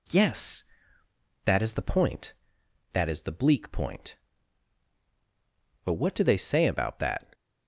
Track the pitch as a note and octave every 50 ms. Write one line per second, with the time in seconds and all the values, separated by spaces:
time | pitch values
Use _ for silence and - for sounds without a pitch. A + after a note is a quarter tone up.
0 | _ _ - F#3 G#3+ E3 A2+ - - - - - - _ _ _ _ _ _ _
1 | _ _ _ _ _ _ _ _ _ - F#2+ G2+ A2 A2 - - - - - F#3+
2 | F3 G#2+ - - - - - _ _ _ _ _ _ _ _ _ _ _ - F#2
3 | E2+ D#2+ D#2 - - D#2+ D#2+ - B2+ D3+ D3+ - - - - - D2+ A1+ - -
4 | - - - _ _ _ _ _ _ _ _ _ _ _ _ _ _ _ _ _
5 | _ _ _ _ _ _ _ _ _ _ _ _ _ _ _ _ _ - E2+ F2+
6 | C3 F#3+ - - F#3 C#3 G#2 F#2+ - - - D#3 E3+ A#2 D2+ - A#1+ A1 - _
7 | - B1+ G#1 - - _ - _ _ _ _ _ _